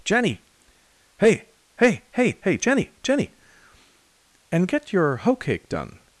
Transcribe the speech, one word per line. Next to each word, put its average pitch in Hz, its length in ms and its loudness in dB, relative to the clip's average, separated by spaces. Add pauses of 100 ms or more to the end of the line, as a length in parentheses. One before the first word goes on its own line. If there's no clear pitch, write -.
Jenny! 220 380 -2 (760)
hey, 214 300 2 (300)
hey, 220 320 2
hey, 240 320 -2
hey, 165 140 0
Jenny, 240 340 0 (120)
Jenny! - 280 -2 (1200)
and 175 160 0
get - 240 -4
your 151 260 0
hoe 254 180 0
cake 110 340 -6
done!" - 320 -8 (200)